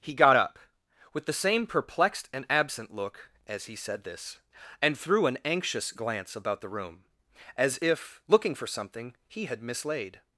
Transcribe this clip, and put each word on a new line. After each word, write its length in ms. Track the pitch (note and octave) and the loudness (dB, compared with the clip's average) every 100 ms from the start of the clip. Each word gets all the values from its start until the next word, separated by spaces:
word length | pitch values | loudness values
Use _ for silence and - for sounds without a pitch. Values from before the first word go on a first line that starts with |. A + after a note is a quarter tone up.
He 140 | - | -10
got 220 | C#3 C#3+ | 8 8
up, 240 | B2+ G2 - - _ _ _ - | 8 4 -4 -20 _ _ _ -8
with 120 | D3+ | -6
the 80 | - | -4
same 340 | D3+ F#3+ A3+ A3+ | -2 0 0 0
perplexed 640 | D#3 - - F#3 - - | -2 -2 2 2 2 -10
and 140 | C3 C3+ | -12 0
absent 460 | D3 D3 - A2 | 2 2 -4 -10
look, 360 | G#2+ G2+ - - _ - | -6 -6 -8 -20 _ -10
as 180 | G#2 | -10
he 100 | - | -8
said 300 | A2 - G#2 | -10 -8 -8
this, 340 | F#2 F2 - - _ - - - | -8 -12 -14 -16 _ -20 -20 0
and 160 | D3+ C#3+ | 0 0
threw 300 | D#3+ G#3+ D3+ | 0 2 2
an 120 | B2 | 0
anxious 480 | D3 F3 - A#2 - | -4 -4 -2 -4 -6
glance 460 | - A2+ G#2+ F#2+ A2 | -6 -4 -4 -6 -6
about 240 | G#2 G2+ | -4 -4
the 80 | G2 | -6
room, 360 | G#2 F2+ F2 _ _ _ _ - - | -8 -10 -12 _ _ _ _ -14 0
as 220 | C3+ B2+ | 0 2
if 420 | E3 D#3 - - - | 0 0 -4 -20 4
looking 260 | A3 G3+ | 4 4
for 120 | C#3 A2+ | -4 -8
something 480 | - G2+ A2+ A#2+ - _ | -8 -8 -10 -14 -16 _
he 200 | A3 F#3 | -10 -6
had 140 | A2+ | -6
mislaid. 600 | A#2 A#2+ D3 D3+ F#2+ - _ | -6 -6 -4 -6 -6 -12 _